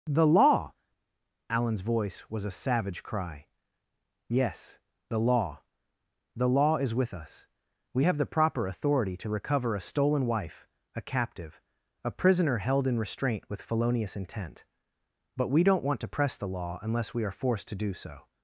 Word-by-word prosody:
"The 155 +2 +4
law!" 155 - +6 0.7
Alan's 115 -3 0
voice 110 -2 -2
was 110 -2 -5
a 105 - -4
savage 100 -3 0
cry. 85 -8 -7 0.8
"Yes, 125 0 -1 0.3
the 110 - -1
law. 110 -10 +1 0.7
The 125 +1 +1
law 145 +5 +4
is 130 -5 -1
with 130 -1 0
us. 80 -4 -12 0.5
We 130 +3 +3
have 180 -1 +4
the 145 - +1
proper 155 -8 +1
authority 100 -1 0
to 105 - -6
recover 115 +1 -1
a 100 - -5
stolen 145 +3 +2
wife, 110 -8 -3 0.3
a - - -5
captive, 115 -11 -4 0.4
a - - -3
prisoner 180 -9 +4
held 135 +5 +1
in 120 -2 +1
restraint 110 +1 -2
with 105 - -7
felonious 115 -3 0
intent. 95 -3 -7 0.7
But 125 -1 -1
we 155 +5 +5
don't 190 -4 +4
want 140 -3 0
to - - -3
press 145 -3 0
the 100 - -5
law 90 -1 -6
unless 115 +1 -2
we 115 -2 -1
are 95 0 -7
forced 120 -6 0
to 105 - -4
do 105 0 -2
so. 90 - -8
115 Hz, 165 wpm, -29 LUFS, 100-135 Hz, 0.8 s, law